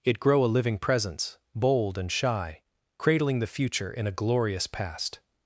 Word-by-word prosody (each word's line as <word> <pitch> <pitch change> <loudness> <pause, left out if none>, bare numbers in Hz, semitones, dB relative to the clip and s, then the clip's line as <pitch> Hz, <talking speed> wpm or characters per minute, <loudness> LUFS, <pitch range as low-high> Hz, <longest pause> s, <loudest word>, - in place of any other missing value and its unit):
It 125 -3 +2
grow 140 -1 +5
a - - +4
living 120 -2 +1
presence, 105 - -1 0.2
bold 115 -5 +2
and 90 -2 -4
shy, 100 - -1 0.4
Cradling 150 -5 +3
the 110 - -1
future 120 -8 -2
in 115 -3 -5
a 105 - -1
glorious 105 -2 0
past. - - -6
115 Hz, 165 wpm, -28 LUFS, 100-130 Hz, 0.4 s, grow